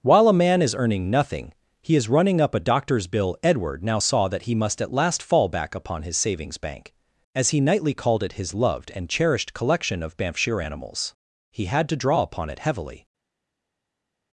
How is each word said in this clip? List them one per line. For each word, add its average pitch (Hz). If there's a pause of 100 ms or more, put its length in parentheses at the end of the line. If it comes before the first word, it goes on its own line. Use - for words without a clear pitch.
While 190
a 214
man 180
is 117
earning 104
nothing, 101 (300)
he 160
is 117
running 170
up 143
a 107
doctor's 120
bill. 92
Edward 85
now 110
saw 101
that 95
he 117
must 110
at 120
last 160
fall 127
back 78
upon 85
his 87
savings 80
bank, - (420)
as 131
he 151
nightly 156
called 110
it 92
his 90
loved 98
and 90
cherished 156
collection 120
of 80
Banffshire 95
animals. 73 (360)
He 104
had 143
to 160
draw 135
upon 85
it 69
heavily. 104 (1300)